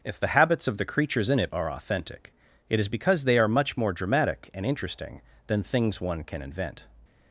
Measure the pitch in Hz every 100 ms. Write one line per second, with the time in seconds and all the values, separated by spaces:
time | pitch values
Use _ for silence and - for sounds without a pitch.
0 | - - 98 135 160 170 - 101 98 -
1 | 147 123 104 135 87 87 80 65 - 95
2 | - - - _ _ _ _ 110 101 110
3 | 185 185 131 120 107 123 143 - 110 90
4 | 95 139 143 - - 95 104 143 87 -
5 | - - - - - 104 95 123 113 98
6 | 90 82 76 78 69 80 87 - - -
7 | - _ _